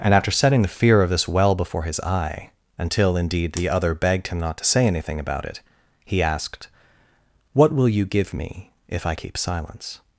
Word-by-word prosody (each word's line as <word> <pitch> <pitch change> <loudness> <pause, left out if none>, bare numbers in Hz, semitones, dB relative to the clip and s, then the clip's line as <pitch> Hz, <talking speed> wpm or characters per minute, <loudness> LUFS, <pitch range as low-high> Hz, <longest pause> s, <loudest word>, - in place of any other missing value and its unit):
And 100 -2 +4
after 100 +1 +3
setting 135 +2 +4
the - - +1
fear 110 +3 +5
of 90 - -1
this 90 -2 +1
well 95 +3 +3
before 90 -1 -4
his 80 -1 -4
eye, 85 -5 -4 0.3
until, 90 +2 +1
indeed, 85 -2 -2
the 90 +2 -2
other 90 -3 0
begged 90 +3 -1
him 85 - -5
not 80 -1 -5
to - - -7
say 125 -2 +5
anything 80 -5 -3
about 70 -2 -6
it, - - -11 0.4
he 95 -2 -1
asked 80 -1 -4 0.9
"What 150 +3 +6
will 130 -5 +3
you 105 -3 +1
give 100 0 -2
me - - -10 0.2
if - - -6
I - - -1
keep - - -10
silence?" 85 -3 -6
90 Hz, 200 wpm, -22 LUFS, 85-100 Hz, 0.9 s, What